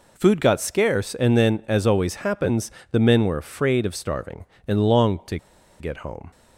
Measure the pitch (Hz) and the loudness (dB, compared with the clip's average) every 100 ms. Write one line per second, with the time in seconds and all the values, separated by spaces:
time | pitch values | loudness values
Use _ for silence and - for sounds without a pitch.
0 | _ _ 185 190 131 98 - - 220 113 | _ _ 2 4 2 0 -2 -2 0 -2
1 | - - 120 117 113 110 - 107 110 101 | -4 -2 2 4 4 0 -2 0 2 2
2 | 90 - 202 202 98 113 - - - 117 | 0 -4 -6 -2 -2 -2 -4 -18 -4 2
3 | 113 117 104 76 - - 135 127 104 - | 4 4 2 -2 -8 -4 -2 -2 -4 -8
4 | - 69 - - - _ - 104 107 117 | -8 -8 -8 -16 -20 _ -4 0 4 4
5 | 113 92 - 90 _ _ _ _ 82 - | 2 -2 -6 -12 _ _ _ _ -12 -10
6 | 73 50 85 _ _ | -12 -14 -18 _ _